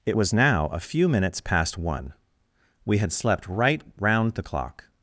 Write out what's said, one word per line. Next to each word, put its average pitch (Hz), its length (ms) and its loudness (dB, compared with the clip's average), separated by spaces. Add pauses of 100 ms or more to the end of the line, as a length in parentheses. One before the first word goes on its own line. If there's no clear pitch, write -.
It 104 120 0
was 104 180 2
now 110 400 4
a 82 60 -6
few 170 300 0
minutes 95 320 0
past - 360 0
one. 73 360 -6 (720)
We 104 140 2
had 95 140 0
slept - 360 -2
right 120 340 0 (160)
round 110 360 2
the - 80 -4
clock. - 420 -8 (180)